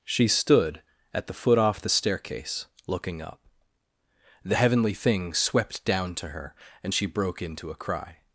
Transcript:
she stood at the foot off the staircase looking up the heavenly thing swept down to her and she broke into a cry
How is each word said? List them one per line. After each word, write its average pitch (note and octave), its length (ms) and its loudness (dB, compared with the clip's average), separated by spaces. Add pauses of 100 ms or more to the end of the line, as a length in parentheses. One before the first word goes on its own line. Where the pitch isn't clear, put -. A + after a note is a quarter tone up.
she - 240 2
stood G2+ 540 4 (320)
at - 140 -4
the F2+ 60 -10
foot A#2+ 240 4
off G#2+ 240 2
the - 80 -4
staircase - 800 -4 (200)
looking F2 340 -6
up - 200 -12 (1000)
the F#2 120 0
heavenly A#2 400 4
thing F2+ 400 0
swept - 500 -2
down F#2 320 0
to D#2+ 140 -8
her D2+ 240 -10 (300)
and G2+ 100 -4
she - 140 0
broke F#2+ 360 -2
into E2 280 -8
a D2+ 60 -8
cry E2 420 -6 (160)